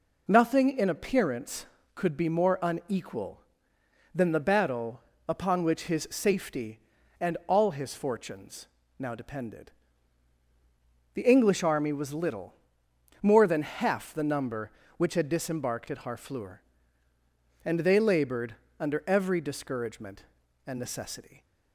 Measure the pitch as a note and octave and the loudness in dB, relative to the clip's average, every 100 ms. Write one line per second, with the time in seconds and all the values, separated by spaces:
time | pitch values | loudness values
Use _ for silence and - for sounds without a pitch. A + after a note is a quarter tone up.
0 | _ _ - G#3+ A#3 C4+ C4 C4+ G3 D#3 | _ _ 4 4 6 4 2 2 -2 -2
1 | - C4 E3+ B2 - - - _ _ - | 0 0 2 -2 -8 -14 -14 _ _ -4
2 | F#3 C#3+ E3 E3 F#3 F#3 E3+ E3+ - F#3+ | -4 0 0 2 2 2 -2 -4 -4 -4
3 | - A#2+ F#2 - _ _ _ _ _ _ | -4 -8 -8 -12 _ _ _ _ _ _
4 | _ D#3+ F3+ D#3+ C#3+ G#3 F3 A#2+ A#2 A#2+ | _ 0 2 2 2 2 2 -2 -6 -10
5 | _ _ - D#3+ F#3 F3+ E3 D#3+ - D#3+ | _ _ -8 -4 0 2 2 0 -2 -4
6 | - - G#3 F#3+ - C#3+ A2 A2 _ _ | -4 -2 0 0 -4 -10 -10 -14 _ _
7 | _ _ F3 E3 - F#3+ G#3+ C#3 C3+ - | _ _ -4 -4 2 2 2 -2 -8 -6
8 | C#3+ A2+ - G2 F#2+ - - _ _ _ | -6 -6 -8 -14 -16 -20 -20 _ _ _
9 | C3 A#2 A2+ C#3+ A#2 - - _ _ _ | -10 -8 -10 -10 -10 -12 -20 _ _ _
10 | _ _ _ _ _ _ _ _ _ _ | _ _ _ _ _ _ _ _ _ _
11 | _ - B3 C4 A3 F3+ E3+ D3+ D3+ C#3+ | _ 0 6 6 6 4 2 2 0 -2
12 | C#3 D3+ E3+ G#2+ F2+ _ _ _ _ _ | -6 -4 -4 -4 -12 _ _ _ _ _
13 | _ _ G3+ G#3+ G3+ D#3 D3 - A3+ A#2+ | _ _ 6 8 8 4 -2 -2 -2 -2
14 | - D#3 D3+ D3 B2+ A2 G#2 _ _ - | -6 -4 0 0 -2 -6 -8 _ _ -2
15 | E3+ F3 D3 D#3+ - E3 C3 A#2 - C#3 | 0 0 -2 -4 -2 -4 -2 -4 -6 -10
16 | B2+ A#2 - C3+ F#2+ F#2+ _ _ _ _ | -8 -10 -8 -10 -10 -16 _ _ _ _
17 | _ _ _ _ _ _ E3+ E3+ E3 G3+ | _ _ _ _ _ _ -2 0 4 6
18 | A3 F3 C3 B2 A#2 - _ _ D3+ D3+ | 6 2 2 -2 -6 -10 _ _ -4 -2
19 | - G3 F#3+ F3 C#3+ C3+ - C3 A#2 - | 2 0 2 -2 -4 -10 -8 -6 -6 -8
20 | G#2 G2+ - _ _ _ - B2+ A#2+ - | -16 -16 -20 _ _ _ -10 -8 -8 -8
21 | G2 - - - _ _ _ | -10 -14 -16 -20 _ _ _